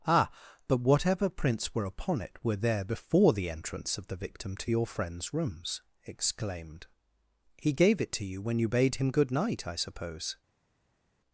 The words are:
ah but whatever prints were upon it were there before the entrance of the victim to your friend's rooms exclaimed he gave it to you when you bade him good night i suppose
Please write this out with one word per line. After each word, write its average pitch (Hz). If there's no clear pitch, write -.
ah 156
but 127
whatever 175
prints -
were 104
upon 117
it -
were 110
there 104
before 156
the 95
entrance 80
of 98
the 98
victim 95
to -
your 113
friend's 87
rooms 113
exclaimed 85
he 151
gave 180
it -
to 107
you 95
when 117
you 113
bade 127
him 135
good 143
night 156
i 85
suppose -